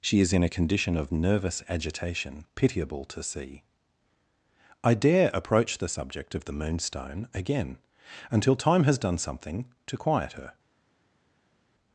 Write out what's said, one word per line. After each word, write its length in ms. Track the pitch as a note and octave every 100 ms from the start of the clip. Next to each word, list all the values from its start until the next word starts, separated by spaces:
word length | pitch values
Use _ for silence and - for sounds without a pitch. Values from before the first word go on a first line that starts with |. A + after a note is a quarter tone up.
She 180 | - G#2
is 140 | F2+
in 100 | F#2
a 60 | F2
condition 480 | - D#2+ G2 - E2
of 140 | C#2
nervous 520 | D#2+ F2 G#2 F2+ - -
agitation 760 | F2 D#2+ - F2 E2 - D2 -
pitiable 500 | - C3 F2+ D2+ C#2+
to 160 | C2+ -
see. 420 | - D2+ C2+ C#2 _ _ _ _ _ _ _ _ _ _ _ _
I 120 | B2
dare 340 | A2+ C#3 F3+ E3
approach 440 | F#2+ - A2+ A#2 -
the 100 | F2+
subject 460 | - C2+ D2 -
of 120 | -
the 60 | -
Moonstone 760 | D2 D#2 E2 - C#2+ C2 D#2+ A#2
again 440 | G2 F2+ C#3 D2 B1 _ _ - - -
until 240 | A2 B2+
time 280 | C3 D#3 F3+
has 120 | C#3+ C3+
done 220 | G2 F2
something 460 | - C#2+ - F2+ B2+ _
to 100 | -
quiet 380 | B2+ D#3+ D3 C2+
her. 200 | - C2+ _ _ _ _ _ _ _ _ _ _ _ _ _ _